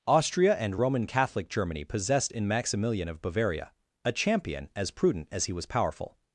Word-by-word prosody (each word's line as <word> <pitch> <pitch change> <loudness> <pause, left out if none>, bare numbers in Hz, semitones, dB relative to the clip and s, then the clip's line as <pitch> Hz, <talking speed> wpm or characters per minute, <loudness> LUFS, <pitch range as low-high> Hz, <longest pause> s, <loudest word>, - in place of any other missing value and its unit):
Austria 180 +6 +6
and 105 - -2
Roman 125 -3 +2
Catholic 120 -8 0
Germany 85 -9 -3
possessed 115 - +1
in 105 -3 -3
Maximilian 110 -3 0
of 80 -1 -10
Bavaria 95 -2 -1 0.3
a 120 - +2
champion 120 - 0
as - - -2
prudent 75 - +1
as - - 0
he - - -5
was 85 -2 -6
powerful. - - -2
110 Hz, 170 wpm, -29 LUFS, 90-130 Hz, 0.3 s, Austria